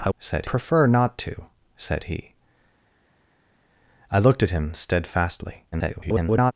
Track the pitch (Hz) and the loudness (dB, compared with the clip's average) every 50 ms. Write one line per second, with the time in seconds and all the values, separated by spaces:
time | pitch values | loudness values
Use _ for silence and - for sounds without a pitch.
0 | - 98 - _ - - - 76 - - - 123 - - 165 160 147 127 120 123 | -2 -2 -4 _ -4 -4 -4 -4 -4 -2 -4 -4 -2 2 4 4 6 6 4 4
1 | 123 120 - - - - - - - - _ _ _ _ _ - - - 80 - | 2 0 -2 -8 -10 -10 -10 -12 -16 -20 _ _ _ _ _ -10 -6 -4 -4 -6
2 | - - 82 - - _ _ _ _ _ _ _ _ _ _ _ _ _ _ _ | -4 -6 -8 -8 -8 _ _ _ _ _ _ _ _ _ _ _ _ _ _ _
3 | _ _ _ _ _ _ _ _ _ _ _ _ _ _ _ _ _ _ _ _ | _ _ _ _ _ _ _ _ _ _ _ _ _ _ _ _ _ _ _ _
4 | _ _ - 101 104 131 131 - 110 87 87 82 76 76 80 - - - 90 87 | _ _ 0 4 6 6 6 4 0 0 0 -2 -4 -4 -2 -4 -2 0 0 -2
5 | 80 - - 92 85 87 - - - - - - _ _ - 80 80 80 82 - | -2 -2 -2 -2 0 0 -2 -6 -8 -14 -14 -16 _ _ -6 -4 -4 -4 -6 -8
6 | - 78 104 95 82 85 110 117 123 127 - | -6 -2 -2 0 2 2 2 2 2 2 2